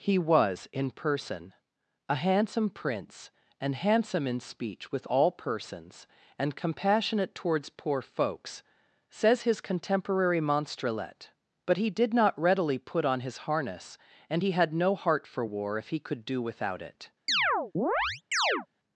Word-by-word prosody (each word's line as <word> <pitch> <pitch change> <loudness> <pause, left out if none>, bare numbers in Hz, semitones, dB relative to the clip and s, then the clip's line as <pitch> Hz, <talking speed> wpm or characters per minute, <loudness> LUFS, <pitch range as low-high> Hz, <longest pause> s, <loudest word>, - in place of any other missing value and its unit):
"He 200 -1 +3
was, 155 - +3
in 135 0 -1
person, 125 - -4 0.6
a 140 - +3
handsome 200 - +2
prince, - - -7 0.3
and 140 0 -2
handsome 205 - +2
in 125 -1 -2
speech 115 -4 -9
with - - -4
all - - +5
persons, - - -8 0.3
and 140 0 -1
compassionate 200 +4 +1
towards 160 -5 -1
poor 140 -4 -3
folks," - - -4 0.5
says 235 +3 +4
his 230 -2 +1
contemporary 190 -1 +1
Monstrelet; 140 - -2 0.4
"but 180 0 +4
he 220 +2 +1
did 235 +4 +1
not 210 -10 +4
readily 175 -6 +3
put 165 +3 -2
on 130 -2 +2
his 125 -1 -9
harness, 145 - -4 0.3
and 160 +3 -1
he 195 +1 +1
had 170 -3 +3
no 180 +4 +3
heart 160 -6 +1
for 120 - -4
war 105 0 -3
if - - -16
he 160 - -1
could 145 -6 -7
do 130 0 -3
without 115 -1 -4
it." - - -14
160 Hz, 140 wpm, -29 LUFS, 130-190 Hz, 0.6 s, all